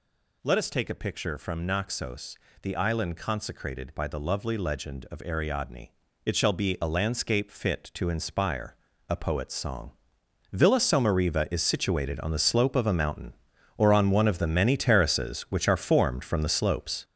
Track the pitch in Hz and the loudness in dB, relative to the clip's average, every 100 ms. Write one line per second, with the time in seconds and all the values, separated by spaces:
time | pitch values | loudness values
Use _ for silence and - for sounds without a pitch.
0 | _ _ _ _ 127 196 - 135 110 - | _ _ _ _ 0 0 0 -4 -4 -4
1 | 101 - 90 73 - 82 87 98 95 - | -6 -4 -6 -4 -4 -4 0 -2 -2 -8
2 | 65 64 - - _ _ 98 87 101 113 | -8 -8 -14 -18 _ _ -6 -2 0 0
3 | 90 87 - 107 - - 78 65 65 - | -2 -4 -4 -4 -6 -8 -8 -8 -8 -4
4 | 73 76 78 98 113 113 85 71 - 67 | -4 -2 -2 -2 -2 -2 -2 -2 -6 -10
5 | - 76 85 80 78 71 67 60 57 _ | -10 -10 -4 -2 -2 -4 -6 -10 -18 _
6 | _ _ - - 113 92 98 90 82 85 | _ _ -4 0 0 2 -2 0 0 0
7 | 107 123 - 107 101 - 98 76 - - | 0 -2 0 -2 -2 -4 -2 -2 -6 -4
8 | 87 85 - - 98 65 57 _ _ _ | -2 -2 -2 -2 -2 -2 -8 _ _ _
9 | - 87 - 73 65 - 73 64 60 _ | -6 -4 -2 -2 -4 -8 -6 -8 -12 _
10 | _ _ _ _ _ 95 170 247 - 151 | _ _ _ _ _ 4 4 6 2 2
11 | 117 92 87 78 76 85 - - - 80 | 4 4 2 0 -2 -2 -2 -2 -2 0
12 | 69 71 80 80 - 117 131 135 110 87 | -2 -4 -4 0 2 2 2 2 0 0
13 | 76 - - - _ _ _ - 104 104 | 0 -4 -12 -14 _ _ _ 2 6 6
14 | 98 98 110 90 82 85 107 139 - 107 | 6 4 4 2 2 4 4 2 4 6
15 | 78 - 58 58 - - - 92 - 156 | 6 0 -2 -8 -4 -2 2 0 2 2
16 | 80 64 - 80 78 - 104 69 - - | 2 -2 -2 -2 0 0 0 -2 -4 -12
17 | - | -12